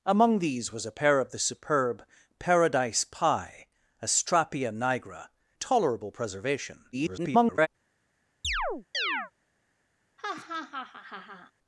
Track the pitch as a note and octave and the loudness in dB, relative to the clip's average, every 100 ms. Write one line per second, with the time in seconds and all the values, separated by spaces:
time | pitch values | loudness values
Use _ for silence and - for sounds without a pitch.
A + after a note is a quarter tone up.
0 | F#3 G3+ A#3 A3 E3+ B2 A2 A2 G#2+ - | 2 4 6 4 0 -2 -6 -8 -10 2
1 | D3 C#3 A#2+ A2 - - - D3 B2+ A2 | 4 4 2 -2 -4 -4 0 2 2 -2
2 | - - _ _ - F3 E3 C3 B2 G#2 | -12 -20 _ _ 2 4 6 2 0 -2
3 | - - D#3+ A#2+ F2 - - _ _ _ | -4 0 2 2 -2 -16 -20 _ _ _
4 | A2 - - F3 D3+ D3+ B2 G#2+ B2+ B2+ | 0 0 2 2 2 -2 -4 -2 -2 -2
5 | G2 E2 - _ _ _ - B3 D#3+ A2+ | -6 -16 -18 _ _ _ 0 2 2 0
6 | G#2 - A#2 F#2+ A#2 C#3+ - - _ B2+ | -6 -6 -6 -4 -4 -4 -6 -16 _ -6
7 | E3 F#3 E3+ B2 A#3 - D#3 _ _ _ | -6 -4 0 2 2 2 0 _ _ _
8 | _ _ _ _ - C6+ D5+ E4 - - | _ _ _ _ -6 -4 -4 -6 -10 -6
9 | C6+ G#5+ F5 _ _ _ _ _ _ _ | -4 -4 -8 _ _ _ _ _ _ _
10 | _ _ G#4 E4 - E4 C#4+ C4+ B3 - | _ _ -10 -10 -8 -10 -8 -12 -12 -16
11 | - G3+ F#3+ F#3+ E3+ _ | -16 -18 -16 -20 -20 _